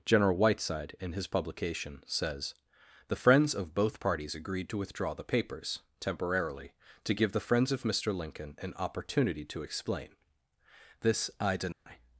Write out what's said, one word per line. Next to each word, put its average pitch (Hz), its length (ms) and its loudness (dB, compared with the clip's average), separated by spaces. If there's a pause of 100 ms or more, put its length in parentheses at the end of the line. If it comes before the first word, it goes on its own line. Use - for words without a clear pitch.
General 101 300 6
Whiteside, 87 640 2
in 90 140 -6
his 95 140 -4
publication, 80 800 -4
says: 71 480 -4 (520)
"The - 80 0
friends 143 400 6
of 92 200 -6
both 104 260 2
parties 78 340 -2
agreed 92 360 -4
to 107 80 -4
withdraw 95 340 -4
the - 120 -8
papers - 580 -2 (180)
(temporarily) 85 720 -2 (320)
to 110 100 2
give 101 180 4
the 104 140 0
friends 123 240 4
of 135 140 -2
Mister 107 280 0
Lincoln 80 500 -6
an 92 120 -6
opportunity 92 680 -2
to 78 180 -8
explain." - 540 -6 (840)
This - 360 0
I 98 200 0
deny. - 400 -8 (200)